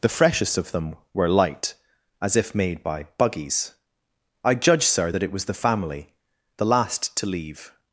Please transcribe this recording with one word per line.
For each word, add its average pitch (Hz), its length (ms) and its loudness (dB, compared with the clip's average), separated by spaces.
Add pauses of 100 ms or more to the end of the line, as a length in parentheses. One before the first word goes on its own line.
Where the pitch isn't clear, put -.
The 113 80 2
freshest - 480 2
of 90 140 -4
them 80 240 -4 (180)
were 90 160 2
light, 87 460 2 (460)
as 98 140 -2
if 113 200 0
made 90 280 -2
by 78 240 -6 (100)
buggies. 80 560 -2 (680)
I 127 120 4
judge, 156 280 4
sir, 85 280 0
that 90 140 -2
it 92 80 -2
was 95 140 -6
the 104 80 -4
family, 87 600 -2 (440)
the 107 80 0
last 117 520 0
to - 80 -4
leave." 82 480 -8 (200)